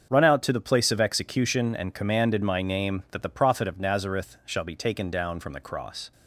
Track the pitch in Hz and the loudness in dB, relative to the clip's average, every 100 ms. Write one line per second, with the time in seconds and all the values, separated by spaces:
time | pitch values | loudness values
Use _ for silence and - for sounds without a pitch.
0 | _ 135 160 143 - 123 - 127 - 110 | _ 6 6 6 2 -2 2 2 2 2
1 | 107 - - 131 123 131 120 117 92 - | 0 0 -2 -2 0 0 0 -2 -6 -4
2 | 101 110 117 107 104 92 95 95 98 98 | 0 2 2 2 0 0 0 -2 -2 -4
3 | - - - - 135 123 95 87 95 101 | -6 -8 -8 2 2 2 -4 -2 -2 0
4 | 98 95 92 - - 95 85 80 120 107 | -2 -4 -6 -16 -8 -6 -6 -6 -4 -4
5 | 95 87 87 85 - 69 - 76 60 - | -4 -2 -4 -6 -8 -12 -10 -10 -10 -14
6 | - _ | -16 _